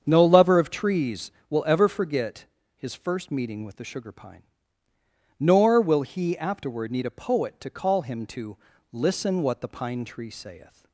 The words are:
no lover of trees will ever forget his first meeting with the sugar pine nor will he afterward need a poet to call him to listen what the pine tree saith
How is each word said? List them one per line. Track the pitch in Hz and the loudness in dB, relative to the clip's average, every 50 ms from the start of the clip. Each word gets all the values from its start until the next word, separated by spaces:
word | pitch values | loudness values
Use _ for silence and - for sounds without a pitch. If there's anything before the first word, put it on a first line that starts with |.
| _ | _
no | 143 156 165 175 | 4 6 6 8
lover | 170 175 185 185 180 185 | 8 8 8 8 8 4
of | 175 160 - | 2 2 0
trees | - - - 202 196 175 139 123 107 92 - - _ _ _ _ | -6 -4 -4 -2 0 0 -2 -2 -4 -8 -12 -16 _ _ _ _
will | 151 151 - | -4 -2 2
ever | 156 156 170 208 | 2 4 4 4
forget | 202 - - 196 156 143 131 117 104 - - - _ _ _ _ _ _ | 2 2 -4 -6 -4 -2 -4 -4 -4 -10 -16 -20 _ _ _ _ _ _
his | _ - 127 - | _ -12 -12 -12
first | - _ 180 180 185 - _ | -8 _ -6 -6 -6 -6 _
meeting | 147 135 123 113 107 107 107 | -6 -6 -4 -6 -8 -10 -10
with | 104 98 | -12 -12
the | - 117 | -14 -16
sugar | - - 131 117 107 | -12 -12 -12 -14 -14
pine | 95 - - 98 90 90 _ _ _ _ _ _ _ _ _ _ _ _ _ _ _ _ _ _ _ _ | -18 -18 -20 -20 -20 -20 _ _ _ _ _ _ _ _ _ _ _ _ _ _ _ _ _ _ _ _
nor | 139 165 185 196 214 226 233 240 | 4 6 6 6 6 6 4 4
will | 220 165 156 147 | 4 4 2 0
he | 135 - - 185 180 170 175 - | 0 -4 -6 -4 -2 -2 -2 -4
afterward | 160 175 202 - - 139 117 117 113 113 | -4 -6 -6 -6 -8 -8 -6 -6 -6 -4
need | 123 127 123 | -4 -4 -4
a | 120 | -6
poet | _ - - - 254 208 139 107 _ _ | _ -10 -4 -2 -2 -2 -2 -4 _ _
to | - 139 | -16 -14
call | _ - - 190 196 190 | _ -4 -2 0 0 0
him | 139 120 123 113 113 | -2 -6 -8 -8 -10
to | - - 131 113 107 101 _ _ _ _ _ _ _ - | -10 -10 -12 -12 -12 -14 _ _ _ _ _ _ _ -8
listen | 117 131 175 185 - - 202 185 185 | -2 0 0 0 0 -4 -2 -2 0
what | 151 131 120 _ | -2 -2 -2 _
the | - | -8
pine | 113 - - 131 120 123 123 117 | -12 -10 -8 -8 -6 -6 -6 -8
tree | - - - 117 110 | -10 -12 -14 -14 -14
saith | - - - 104 87 85 - - _ _ _ _ | -14 -16 -18 -18 -18 -20 -20 -20 _ _ _ _